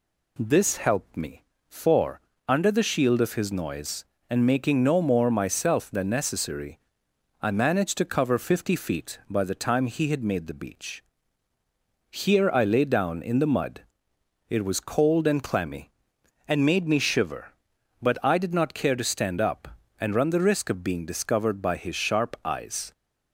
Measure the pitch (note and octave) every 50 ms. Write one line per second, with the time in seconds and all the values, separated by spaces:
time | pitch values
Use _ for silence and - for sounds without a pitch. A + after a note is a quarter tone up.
0 | _ _ _ _ _ _ _ - A2+ G#2+ C#3+ F3+ G3+ - - - - C3 G#2+ F#2+
1 | - _ - F2+ D#2 C#2 C2 - _ _ _ _ _ _ - - - D#3+ D#3+ B2
2 | E2 C#2 C2 - _ _ _ _ _ - C3 D3 F3 G#3 G#3 A#3 G#3 - - F3
3 | C#3 A#2+ A#2+ A#2 A#2+ - - A#2+ G#2 G2+ G2+ F#2 E2 D2+ C#2+ C#2+ D2+ - - -
4 | - _ _ _ _ _ A#2+ B2 A#2+ B2 C3+ C3 - D3 D3 C3 B2 C3+ D#3+ F#3
5 | F3+ C#3+ B2 A#2+ A#2+ A#2+ A#2 G#2 G2 F#2+ - - - E3+ D#3+ A#2 - - - G2+
6 | F#2 F#2+ A2 C3+ C#3+ - - F#2 - - D2+ D2 C#2+ C#2+ D2 _ _ _ _ _
7 | _ _ _ _ _ _ _ _ - G#2+ G2+ G#2 C3 C#3+ E3+ G3 G3 - - -
8 | F3 - - D3+ C3+ A#2+ B2 A#2 - - F3 E3+ - - - - - - F#2 D#2
9 | - - - - _ _ G2 G2+ G2 F2+ F#2+ _ - - A#2+ B2+ C3 A#2+ - -
10 | D#3+ C#3+ D3+ C#3 A#2 G#2 G2 F2+ D#2+ D#2+ D#2 C#2+ C#2 B1+ - _ - - - -
11 | _ _ _ _ _ _ _ _ _ _ _ _ _ _ _ _ _ _ _ _
12 | _ _ - - - F#3+ G3+ G3 G3 F#3 - B2+ A2+ G2+ G#2+ B2+ D3 C#3 B2+ G#2+
13 | F#2+ E2+ E2 E2+ - - A#2+ C3 D3+ D3+ B2+ F2+ D#2 B1 - - - _ _ _
14 | _ _ _ _ _ _ _ _ _ _ - A2+ G2+ F#2+ F#2 - _ - - -
15 | D3+ D3+ D#3+ E3 D#3 D3+ D3 C#3+ C3 - - G2+ F2 D2+ C#2 C#2 C#2 _ _ _
16 | _ _ _ _ _ _ _ _ _ - D3+ D3 C#3 D3 E3+ F#3+ F3 D#3 D#3 C#3+
17 | - - - C3 G#2 D#2+ C#2 B1 - - _ _ _ _ _ _ _ _ _ _
18 | A#2+ B2 A#2+ - - C3+ D#3+ F3+ F#3+ F3+ E3+ F3 D#3+ - - - - D3 C3 B2
19 | A2+ - - - A2 F#2+ F2+ F2 A2 G2 - _ - - - - _ _ _ _
20 | A2 G#2+ G2+ A2+ C#3 E3 E3 F3 F3+ G3+ G3+ - - - G#2+ F2+ F2 G2 F2+ F2
21 | E2 D#2+ F2 - - - B2 A2 G#2+ A2 G2+ G2 F#2+ F#2 F2 E2 - F2 D#2+ -
22 | - - A2 G#2+ A#2+ - - - _ D#2 D2 B1+ A#1 - - - - - _ _
23 | _ _ _ _ _ _